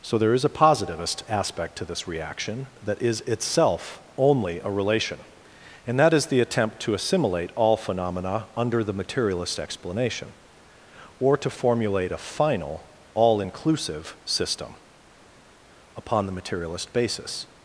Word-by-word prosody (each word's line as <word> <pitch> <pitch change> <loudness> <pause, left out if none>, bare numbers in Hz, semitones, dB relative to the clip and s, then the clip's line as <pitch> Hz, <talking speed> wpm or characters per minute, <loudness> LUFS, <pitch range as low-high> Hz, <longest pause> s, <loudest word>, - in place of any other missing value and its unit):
So 115 - 0
there 110 +1 +4
is 130 +2 +3
a 150 - +4
positivist 125 - +3
aspect - - -3
to - - -6
this - - -6
reaction 125 +6 -6 0.2
that 105 0 -4
is 115 -2 +1
itself - - +1 0.2
only 130 -11 +3
a - - -3
relation, 100 0 0 0.7
and 120 +2 -1
that 160 +2 +8
is 150 -4 +5
the 130 - +3
attempt 110 -2 +1
to 115 - -1
assimilate 95 - +1
all 110 -1 +6
phenomena 95 0 -4
under 115 -1 +1
the 105 0 -3
materialist 95 -1 -2
explanation, - - -4 0.9
or 135 +2 +5
to 140 - -3
formulate 110 -8 +1
a - - -4
final, - - -2 0.3
all 110 -1 +5
inclusive 95 - -3
system, - - -1 1.2
upon 105 -2 -1
the 95 - -7
materialist 85 -1 -6
basis. 120 -3 -2
110 Hz, 135 wpm, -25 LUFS, 95-120 Hz, 1.2 s, that